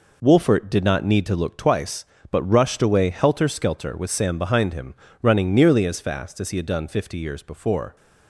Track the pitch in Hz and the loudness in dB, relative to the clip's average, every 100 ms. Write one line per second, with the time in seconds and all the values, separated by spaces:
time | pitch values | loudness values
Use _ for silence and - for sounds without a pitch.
0 | _ _ 120 170 151 104 98 104 98 95 | _ _ 4 4 4 0 2 0 2 0
1 | 98 107 95 90 82 - 151 101 71 - | 2 0 2 -2 -4 -2 -2 -2 -4 -12
2 | - _ - 90 90 117 127 - 113 101 | -16 _ -4 -4 2 2 2 0 0 2
3 | 92 - 143 - 151 - 98 80 71 78 | 0 2 0 2 -4 -2 -6 -4 -10 -8
4 | 90 - 95 85 92 120 98 82 64 - | -8 -4 -4 -4 -2 0 0 -4 -14 -18
5 | - _ 117 107 92 104 165 127 90 85 | -20 _ 2 2 2 4 6 4 0 -4
6 | - 71 - - 95 92 82 85 78 110 | -8 -8 -12 -12 -8 -8 -4 -6 -4 -8
7 | - 87 78 71 - 76 - 92 53 _ | -8 -10 -8 -10 -14 -8 -4 -4 -6 _
8 | _ _ | _ _